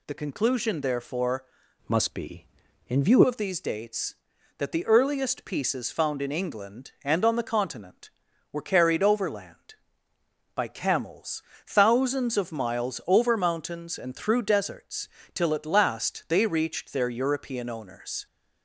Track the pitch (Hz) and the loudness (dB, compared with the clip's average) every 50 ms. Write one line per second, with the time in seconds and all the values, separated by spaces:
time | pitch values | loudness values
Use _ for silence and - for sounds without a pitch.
0 | _ - 143 - 151 147 - - 208 240 262 226 - 233 190 151 131 135 123 120 | _ -10 -8 -6 -6 -6 -2 0 0 0 0 0 -2 -4 -4 -2 -2 -2 -2 -2
1 | - - 131 123 123 123 127 131 - _ _ _ _ _ _ _ _ - 117 110 | -4 -6 -4 -2 0 -2 -2 -4 -8 _ _ _ _ _ _ _ _ 0 0 0
2 | - - _ 92 78 78 85 85 _ _ _ _ _ _ _ _ _ _ 120 139 | 0 0 _ -8 -8 -8 -10 -14 _ _ _ _ _ _ _ _ _ _ 0 2
3 | 135 170 247 240 165 262 - - 214 190 185 - - 135 110 107 117 117 - - | 4 6 8 8 8 6 4 -2 -4 -4 -4 -6 -4 -6 -6 -6 -8 -10 -8 -8
4 | - - - _ _ _ _ _ _ _ _ _ 143 139 - - - - 220 240 | -8 -8 -10 _ _ _ _ _ _ _ _ _ -6 -2 -2 -4 4 6 6 6
5 | 269 277 294 269 269 - - - _ - 196 151 131 - - 127 117 - - - | 6 4 0 -2 -2 -4 -4 -8 _ -6 -4 -2 -2 -2 -4 -6 -8 -6 0 0
6 | 160 151 147 139 139 135 143 170 190 170 135 107 98 98 101 117 139 - _ _ | 0 0 0 -2 -4 -2 -2 -4 -4 -4 -6 -8 -10 -12 -12 -16 -16 -18 _ _
7 | - 139 156 180 208 226 226 233 226 - 226 214 196 170 - 120 98 92 - _ | -2 0 0 2 2 2 2 0 -2 0 0 0 0 -2 -6 -12 -12 -14 -18 _
8 | - - _ _ _ _ _ _ _ _ - 147 143 - 196 180 170 165 165 160 | -20 -20 _ _ _ _ _ _ _ _ -8 -8 -4 2 4 4 4 4 4 4
9 | 190 208 208 202 196 160 113 101 92 87 - _ _ - - _ _ _ _ _ | 4 2 2 2 0 -4 -4 -8 -12 -14 -20 _ _ -20 -20 _ _ _ _ _
10 | _ _ _ _ _ _ _ _ _ _ _ - 123 113 _ - 160 190 175 147 | _ _ _ _ _ _ _ _ _ _ _ -4 -4 -4 _ -4 0 0 0 0
11 | 113 92 78 82 - - - - _ _ - - _ - - 208 202 214 233 254 | 0 -6 -12 -14 -12 -12 -12 -12 _ _ -20 -20 _ 0 4 6 6 6 6 4
12 | 269 247 254 269 247 240 - 202 180 - 165 147 123 117 120 120 120 131 123 - | 2 0 0 -2 -2 0 0 -2 -2 -2 -4 -2 -2 0 0 -2 -2 -4 -6 -6
13 | - - 185 220 240 247 233 214 185 175 170 160 160 - 170 170 170 170 - - | 2 4 4 4 6 4 0 2 2 0 0 -2 -6 -8 -8 -8 -8 -10 -10 -8
14 | 113 127 123 - - - 226 247 208 214 208 202 190 - 104 98 _ _ - - | -8 -8 -10 -4 0 2 2 2 2 2 2 2 2 -2 -12 -12 _ _ -12 -12
15 | - _ _ - - _ _ - 175 156 151 151 151 151 170 208 196 139 113 110 | -12 _ _ -20 -20 _ _ 0 0 2 2 -2 -2 2 4 4 4 4 0 -2
16 | - - _ - - _ 165 185 226 208 165 160 160 156 - - - - - 135 | -6 -8 _ -10 -4 _ 2 2 2 2 2 0 -2 -2 -4 -10 -12 -6 -2 0
17 | 123 123 120 117 131 143 147 139 - - 131 123 120 120 120 113 107 92 92 - | 0 0 0 -2 0 0 0 -2 -4 -8 -8 -6 -4 -6 -6 -8 -10 -14 -16 -16
18 | - - - - - _ _ _ _ _ _ _ | -12 -10 -10 -10 -12 _ _ _ _ _ _ _